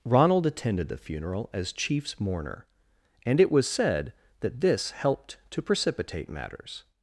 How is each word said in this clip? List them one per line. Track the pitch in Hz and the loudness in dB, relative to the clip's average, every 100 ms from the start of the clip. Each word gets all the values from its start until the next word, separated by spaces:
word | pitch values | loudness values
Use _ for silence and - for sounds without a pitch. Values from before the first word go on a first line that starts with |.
Ronald | - 127 165 185 | 4 6 6 6
attended | 160 - 117 92 80 | 2 -2 0 0 -2
the | - | -8
funeral | - 78 80 95 - | -8 -6 -4 -4 -6
as | 98 90 | -6 -6
chiefs | - - 147 - - | -6 -2 -2 -4 -4
mourner, | 98 90 71 - - _ _ _ _ _ | -4 -2 -6 -10 -16 _ _ _ _ _
and | 117 143 | 0 4
it | 185 | 6
was | 147 123 | 6 2
said | - 202 80 71 - _ _ | 0 2 0 -4 -12 _ _
that | 104 123 | -6 0
this | 185 120 - | 2 2 -2
helped | - 143 135 - - _ | -2 0 -2 -6 -20 _
to | - | -8
precipitate | - 202 - - - 85 - | -2 0 0 -2 -6 -8 -8
matters. | 71 53 - - - _ _ | -10 -10 -12 -16 -18 _ _